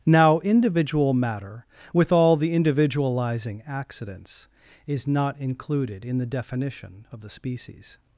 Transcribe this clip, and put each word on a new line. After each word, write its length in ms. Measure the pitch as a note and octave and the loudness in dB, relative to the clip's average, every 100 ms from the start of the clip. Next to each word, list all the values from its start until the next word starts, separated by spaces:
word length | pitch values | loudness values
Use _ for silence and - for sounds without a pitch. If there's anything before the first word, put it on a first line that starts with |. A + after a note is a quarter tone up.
Now 340 | - D#3+ D#3+ D#3+ | 6 6 6 4
individual 720 | G3 A#3 A#3 E3+ D3+ D#3 C#3 | 4 2 4 0 0 0 2
matter, 520 | B2+ B2 G#2+ G2+ A2 _ _ - | 2 -2 -6 -12 -18 _ _ -4
with 180 | E3+ E3 | 0 4
all 260 | E3+ E3 D#3+ | 4 6 4
the 160 | D#3+ | 2
individualizing 1080 | E3+ D#3 C#3 D3+ C#3 C#3 B2 A#2+ A#2 A#2 G#2 D3+ | 2 2 4 2 2 0 0 -2 -4 -6 -10 -10
accidents, 840 | C#3 C3+ - G2+ F#2 F2+ - - _ _ _ - | -10 -10 -12 -12 -12 -16 -20 -20 _ _ _ -6
is 200 | C#3+ C#3+ | -4 0
not 320 | C#3+ C#3+ C#3 | 0 -2 -4
included 680 | C3 B2+ - D3 B2+ G2 | -6 -6 -4 -2 -2 -6
in 120 | A#2+ B2+ | -4 -4
the 100 | B2 | -2
definition 800 | B2+ - B2+ C#3 - F#2+ F#2 A2 | -6 -6 -6 -6 -8 -18 -20 -18
of 80 | A2 | -18
the 80 | G#2+ | -16
species. 720 | - B2+ B2 - - - - _ | -12 -10 -10 -12 -18 -20 -20 _